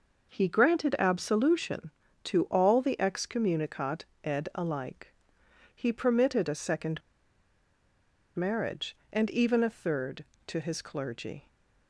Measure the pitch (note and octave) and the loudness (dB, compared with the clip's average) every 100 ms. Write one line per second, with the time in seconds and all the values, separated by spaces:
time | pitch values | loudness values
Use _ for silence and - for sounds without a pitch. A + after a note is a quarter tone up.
0 | _ _ _ - F#3+ G#3+ C#4 E4+ C#4+ - | _ _ _ -2 0 4 4 4 0 2
1 | F#3 F#3 - G#3+ C#4 E4+ - - D#3+ _ | 2 2 0 2 4 2 -2 -6 -8 _
2 | _ _ - F3+ - F#3 F#3+ A#3+ C4 - | _ _ -2 0 2 4 6 4 2 0
3 | F#3+ - - A#3+ G#3+ E3 D3+ - C#3 D#3+ | -2 -2 -6 0 2 0 -2 -4 -6 -6
4 | - _ D#3 C#3+ D3+ - E3+ C#3+ C3 - | -10 _ -4 -4 -4 -4 -4 -4 -6 -12
5 | - _ _ _ _ _ - _ A#3+ A3+ | -20 _ _ _ _ _ -20 _ -4 0
6 | B3+ A#3+ C4+ B3+ E3+ D3+ - D#3+ D#3+ D#3+ | 2 4 4 2 0 -4 -4 -4 -2 -6
7 | _ _ _ _ _ _ _ _ _ _ | _ _ _ _ _ _ _ _ _ _
8 | _ _ _ - F#3 A3 C#3 - - - | _ _ _ -4 -2 -2 -4 -6 -12 -14
9 | _ G#3+ A3 - A#3+ A#3+ A#3 - F3 C#3+ | _ -2 0 2 4 4 2 0 -2 -2
10 | C3 C3 - _ - E3 E3 D#3 - D3+ | -4 -8 -16 _ -6 -6 -4 -6 -6 -6
11 | C3+ A#2 - C#3+ _ _ _ _ | -6 -6 -10 -10 _ _ _ _